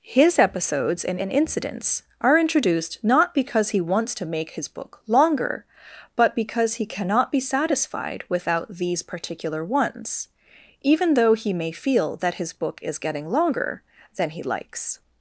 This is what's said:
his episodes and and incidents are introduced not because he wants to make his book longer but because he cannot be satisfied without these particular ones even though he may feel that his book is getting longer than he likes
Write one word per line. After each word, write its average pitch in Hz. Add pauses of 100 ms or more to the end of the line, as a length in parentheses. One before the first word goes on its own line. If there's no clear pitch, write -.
his 311
episodes 170
and 185
and 190
incidents - (180)
are 277
introduced 233
not 262
because 233
he 202
wants 190
to 180
make 160
his -
book -
longer 269 (500)
but 233
because 226
he 220
cannot 202
be 277
satisfied -
without 175
these 175
particular 160
ones - (540)
even 320
though 233
he 214
may 165
feel 165
that 175
his 165
book -
is 160
getting 151
longer 294 (360)
than 175
he 156
likes - (200)